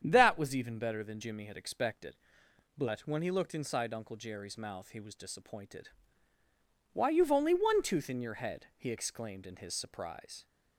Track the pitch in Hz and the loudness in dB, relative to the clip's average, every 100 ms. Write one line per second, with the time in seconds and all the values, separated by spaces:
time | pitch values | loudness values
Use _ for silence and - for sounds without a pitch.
0 | 147 226 233 170 139 135 117 113 117 107 | 6 8 8 6 -2 -2 -4 -2 -2 -2
1 | 107 107 113 107 104 98 - - 120 - | -6 -6 -8 -8 -10 -10 -10 -4 -4 -4
2 | 71 - _ _ _ _ _ - 127 107 | -14 -16 _ _ _ _ _ -4 -2 -2
3 | - 151 175 185 165 160 139 135 117 110 | -2 -2 0 0 -2 -4 -2 -2 -2 -4
4 | 110 113 113 104 101 - 107 92 92 113 | -8 -10 -8 -8 -8 -8 -8 -8 -10 -14
5 | 104 - 95 - - 107 98 92 - - | -12 -14 -12 -14 -12 -14 -12 -14 -16 -20
6 | _ _ _ _ _ _ _ _ _ - | _ _ _ _ _ _ _ _ _ 2
7 | 247 320 320 285 302 359 427 440 - 170 | 4 6 6 6 6 6 6 4 4 0
8 | - 127 120 104 117 85 - _ 131 113 | 0 -4 -4 -4 -4 -6 -12 _ -6 -4
9 | - - 113 95 95 92 90 - - - | -6 -6 -8 -8 -12 -12 -8 -8 -8 -8
10 | 85 - - - - _ _ | -8 -8 -14 -18 -20 _ _